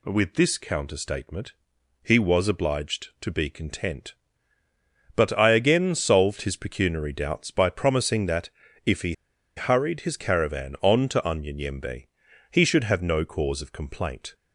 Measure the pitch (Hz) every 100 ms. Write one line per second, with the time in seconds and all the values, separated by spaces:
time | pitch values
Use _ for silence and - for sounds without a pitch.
0 | - 101 95 - 175 - - 82 71 78
1 | - 69 - 82 - _ _ _ _ _
2 | - 117 92 87 98 95 80 73 73 -
3 | - _ - 85 73 - 80 - 95 69
4 | - _ _ _ _ _ _ _ _ _
5 | _ - 110 107 110 113 127 170 185 165
6 | - 98 98 - 101 - - - 92 80
7 | 76 71 71 - - - 92 - 139 131
8 | - 110 95 82 - _ _ _ - 107
9 | 90 82 _ _ _ - - 127 151 156
10 | 175 - - 87 76 69 67 69 95 117
11 | 135 135 85 80 76 73 71 69 67 62
12 | _ _ _ - _ 175 170 160 110 95
13 | 87 78 82 - 71 69 76 - 76 -
14 | 82 64 - _ _